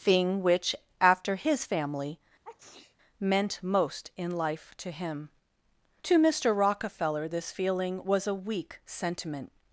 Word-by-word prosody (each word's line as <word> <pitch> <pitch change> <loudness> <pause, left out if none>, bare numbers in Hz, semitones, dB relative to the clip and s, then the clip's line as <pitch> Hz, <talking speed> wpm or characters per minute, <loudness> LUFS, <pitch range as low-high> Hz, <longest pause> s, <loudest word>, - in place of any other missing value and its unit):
thing 185 0 +4
which, 180 0 +3 0.2
after 185 +2 +6
his 290 +6 0
family, 145 0 -3 1.0
meant 195 0 +1
most 190 +1 0
in 175 -2 -5
life 160 -3 -4
to 180 - -8
him. 155 -3 -7 0.7
To 350 -3 +6
Mister 310 -7 +4
Rockefeller 200 -7 0
this 170 0 -5
feeling 185 -1 -2
was 195 +1 +1
a 200 - 0
weak 190 -3 -7
sentiment. 165 -6 -6
185 Hz, 125 wpm, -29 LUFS, 165-200 Hz, 1.0 s, after